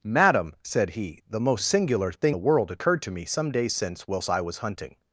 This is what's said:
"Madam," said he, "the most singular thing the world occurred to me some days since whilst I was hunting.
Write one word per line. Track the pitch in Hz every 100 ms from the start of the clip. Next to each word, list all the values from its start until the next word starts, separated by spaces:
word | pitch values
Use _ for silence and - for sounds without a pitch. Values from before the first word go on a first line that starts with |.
"Madam," | 107 127 190 120 82 -
said | - 127 95
he, | 113 92 76 _
"the | 110
most | 127 123 -
singular | 196 180 110 92
thing | - 156
the | 95
world | 110 151 95
occurred | 90 170 175
to | -
me | 90
some | 85 - 151
days | 120 120
since | - 95 87 -
whilst | 95 92
I | 90
was | 87 -
hunting. | 110 98 73 - _